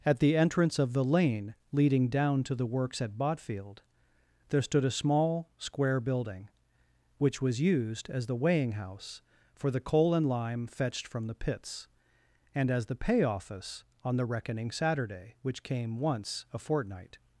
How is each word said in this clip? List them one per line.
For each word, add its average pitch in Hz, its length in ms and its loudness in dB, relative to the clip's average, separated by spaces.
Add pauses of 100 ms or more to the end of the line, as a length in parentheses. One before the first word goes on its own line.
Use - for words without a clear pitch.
At 143 140 4
the 151 180 4
entrance 165 440 4
of 127 140 2
the 135 100 2
lane 127 500 2 (180)
leading 135 360 4
down 139 380 2
to 139 100 -2
the 123 100 -2
works 127 360 -2
at 110 180 -6
Botfield 107 640 -6 (680)
there 143 140 2
stood 143 200 2
a 131 80 2
small 160 680 0
square 131 400 0
building, 113 500 -4 (720)
which 139 220 2
was 127 200 0
used 127 480 0
as 127 160 -4
the 120 100 -2
weighing 139 380 2
house 101 480 -10 (340)
for - 140 -2
the 127 100 -2
coal 160 360 4
and 160 120 2
lime 120 380 -2
fetched - 420 -4
from 113 200 -6
the 110 80 -6
pits, - 520 -6 (680)
and 135 160 2
as 123 160 0
the 131 80 -4
pay 226 260 2
office 101 600 -4 (200)
on 123 140 0
the 123 80 0
reckoning 113 460 -4
Saturday, 113 720 -4
which 131 200 -6
came 117 360 -4
once 127 520 -4
a 120 60 -8
fortnight. 101 640 -6 (200)